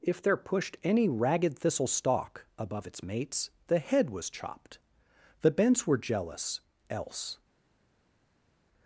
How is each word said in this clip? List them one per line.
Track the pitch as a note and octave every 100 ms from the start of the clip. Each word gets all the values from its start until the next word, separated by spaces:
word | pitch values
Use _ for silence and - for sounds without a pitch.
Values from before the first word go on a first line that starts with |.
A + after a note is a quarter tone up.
"If | - F3
there | G3 F#3
pushed | - F#3+ - -
any | E3 A3+ G#3+
ragged | A2+ A#2+ E3+ E3+ C3
thistle | E3+ - C3
stalk | - C#3 B2 - - - -
Above | G#2+ G2+ F2+
its | -
mates, | F2+ A2 A2 - - _ -
the | E3+
head | - C#4 E3+
was | F#2+ -
chopped; | - - - - - _ _ _ _ - _
the | D#3+
bents | D3+ A3+ A#3+
Were | - B2+
jealous | - G#2+ E2+ D2+ - - _ _ _
else. | A2 - - - - _ _ _ _ _ _ _ _ _ _ _ _ _ _